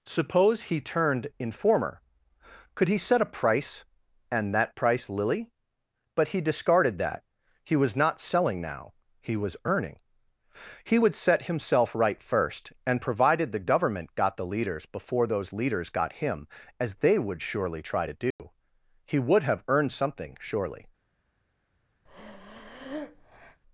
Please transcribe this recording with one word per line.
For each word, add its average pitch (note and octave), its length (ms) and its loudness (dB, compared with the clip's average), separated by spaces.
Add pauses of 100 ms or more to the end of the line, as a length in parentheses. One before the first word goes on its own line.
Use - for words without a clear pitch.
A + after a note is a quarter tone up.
Suppose F#3 580 2
he D#3+ 180 -2
turned C3+ 560 0
informer? A#2+ 640 0 (720)
Could F3+ 140 2
he G#3 100 2
set A#3+ 240 2
a G#3 40 2
price, - 600 0 (460)
and G#2 240 0
that A2 200 2
price A#2+ 340 0
Lily? A2 420 -2 (640)
But D#3 140 2
he F#3+ 120 -2
discarded D#3 560 2
that. E2 260 -4 (420)
He D#3+ 100 0
was C3 220 2
not D3+ 240 2
selling C#3 400 0
now, D2+ 320 -10 (260)
he - 160 -4
was G2+ 300 -4
earning. D#3 340 -4 (840)
He A#3 140 4
would A3 180 4
set - 320 2
himself C#3 480 2
right A2 260 2
first, - 500 -2 (140)
and B2 160 0
provided C3+ 500 2
the G#2 220 -2
government A2+ 420 -2
got G2 220 0
the F#2+ 80 -6
leaders G2 400 -4
before A#2+ 400 -2
those G2+ 280 -2
leaders G#2+ 360 -2
got - 320 -4
him, F2+ 260 -4 (320)
as A2+ 160 -4
they F#3+ 220 4
would G2 240 -4
surely F2 400 -4
try E2+ 260 -2
to D2+ 80 -8
do - 380 -6 (560)
he D3 120 0
would D3 240 2
have A#2 260 0
earned C#3 240 2
something, F2 460 -6
surely. F2 480 -6 (2750)